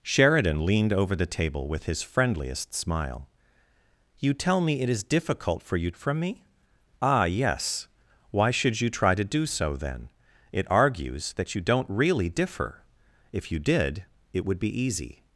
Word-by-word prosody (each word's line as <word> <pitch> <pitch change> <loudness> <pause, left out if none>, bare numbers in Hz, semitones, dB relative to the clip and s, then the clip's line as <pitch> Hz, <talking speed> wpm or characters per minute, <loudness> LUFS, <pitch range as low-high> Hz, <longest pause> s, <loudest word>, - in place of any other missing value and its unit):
Sheridan 115 - +5
leaned 105 +2 +3
over 100 0 +1
the 90 -2 -1
table 75 -4 -3
with 75 +1 -5
his - - -2
friendliest 80 - -1
smile." 70 -5 -4 0.9
You 140 0 +2
tell 180 +6 +2
me 155 -6 +1
it 125 - 0
is 115 -5 0
difficult 160 - -1
for 90 - -2
you 85 +1 -2
from 140 - -2
me?" 185 +7 -4 0.6
"Ah, - - +5
yes!" - - 0 0.4
Why 105 +3 +4
should 125 -2 +2
you 120 - +2
try 100 -4 +4
to 105 - 0
do 150 +11 0
so, 75 - -1
then? 65 -4 -8 0.4
It 95 - -2
argues 75 - +2
that - - -4
you - - -3
don't 120 +8 +2
really 120 - +2
differ. - - -3 0.5
If - - -7
you 80 - -2
did, 75 +4 +1 0.3
it 90 - -1
would 95 -2 -2
be 110 +4 -2
easy." 110 - -4
100 Hz, 170 wpm, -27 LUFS, 80-130 Hz, 0.9 s, Sheridan